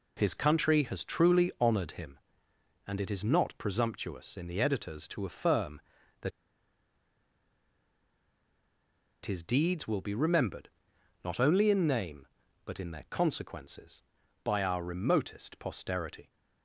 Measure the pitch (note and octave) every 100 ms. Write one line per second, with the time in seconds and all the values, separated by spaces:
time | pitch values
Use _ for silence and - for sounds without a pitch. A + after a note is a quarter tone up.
0 | _ - G#2 - D3+ D#3+ - D#3 C#3 -
1 | - - E3+ F3 F3+ - A#2+ G#2+ F2 -
2 | E2 C2+ _ _ _ _ _ _ - G2+
3 | G2 G2 G#2 E3 B2+ - G#2 F#2 A#2 -
4 | F2+ C#2 - - F2 F2+ C3+ C#3 - D#2
5 | - - F#2+ - E3+ C3+ E2 D2 _ _
6 | _ _ - _ _ _ _ _ _ _
7 | _ _ _ _ _ _ _ _ _ _
8 | _ _ _ _ _ _ _ _ _ _
9 | _ _ - F#2 - B2+ E3 F3+ - G#2
10 | G2+ G#2 D#3+ F3 A2+ - - _ _ _
11 | _ _ F2 F2 C3+ F#3 G#3+ G3+ D#3+ B2
12 | F2+ C#2+ - _ _ _ - G2 F2 D#2
13 | - - F3 - - D#2 C#2+ - - -
14 | _ _ _ _ G#2+ G#2 F#2+ F2+ F2 F2
15 | A2+ E3+ - - - - F#2+ - - F#2
16 | E2 - - _ _ _